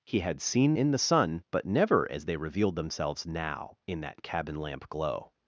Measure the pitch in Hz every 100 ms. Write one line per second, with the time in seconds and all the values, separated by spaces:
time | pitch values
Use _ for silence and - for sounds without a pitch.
0 | _ 110 90 80 - 120 143 151 143 135
1 | - 165 90 82 - 92 - 113 214 135
2 | 67 71 78 80 78 87 104 82 80 -
3 | 73 73 82 80 78 71 - - - 82
4 | 76 - - 85 80 76 76 67 - 76
5 | 78 52 - _